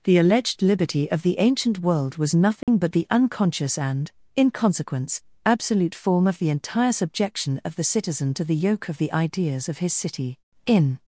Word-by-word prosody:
The 185 -2 +5
alleged 205 +5 +3
liberty 170 -7 +1
of 160 - 0
the 180 +1 +1
ancient 235 0 +2
world 165 -7 -1
was 150 0 -1
nothing 210 +6 +3
but 170 -3 0
the 170 -1 0
unconscious 205 - +1
and, 135 0 -3 0.2
in 265 0 +5
consequence, 155 - -2 0.2
absolute 220 -6 +2
form 180 -1 +1
of 190 -2 0
the 165 - 0
entire 230 - 0
subjection 185 -7 -2
of 160 - -8
the 170 - -3
citizen 155 -7 -1
to 160 - -4
the 165 0 -1
yoke 195 +5 -1
of 165 - -6
the 155 0 -3
ideas 160 -4 -2
of 160 - -6
his 180 0 -2
city. 135 -7 -4 0.3
In 150 - +3
175 Hz, 185 wpm, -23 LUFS, 150-205 Hz, 0.3 s, The